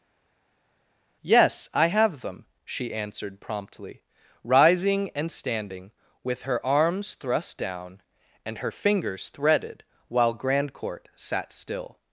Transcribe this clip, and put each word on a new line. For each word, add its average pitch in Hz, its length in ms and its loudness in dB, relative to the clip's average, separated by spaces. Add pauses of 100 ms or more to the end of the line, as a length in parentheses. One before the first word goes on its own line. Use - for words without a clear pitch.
(1200)
"Yes, 180 520 4
I 156 140 4
have 190 340 2
them," 95 240 -8 (180)
she - 300 -6
answered 104 480 -6
promptly, 104 600 -10 (420)
rising 180 680 4
and 160 200 -4
standing 104 600 -4 (320)
with 127 200 -4
her 127 220 -2
arms 160 500 2
thrust 135 420 -2
down 92 440 -6 (440)
and 110 140 -8
her 117 120 -4
fingers 139 580 -2
threaded, 139 560 -2 (240)
while 120 260 2
Grandcourt 131 840 -4
sat - 360 -4
still. - 460 -6 (140)